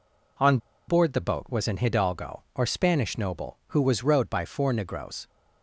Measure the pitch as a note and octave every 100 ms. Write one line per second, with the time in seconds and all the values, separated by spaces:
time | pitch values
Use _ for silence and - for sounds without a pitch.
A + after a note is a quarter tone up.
0 | _ _ _ _ C#3 C3+ _ _ - E3+
1 | E3 C3 F2+ D#2 - A2+ G#2+ F#2+ B2 G#2+
2 | F#2 F2+ C#2+ - _ - B2 - F3+ E3
3 | A#2 - G2 E2+ B1+ - _ D3+ C3 A#2
4 | C3 D3 G#2+ F#2+ F2 - C#3 A#2 F#2 D#2+
5 | G#1 - - _ _ _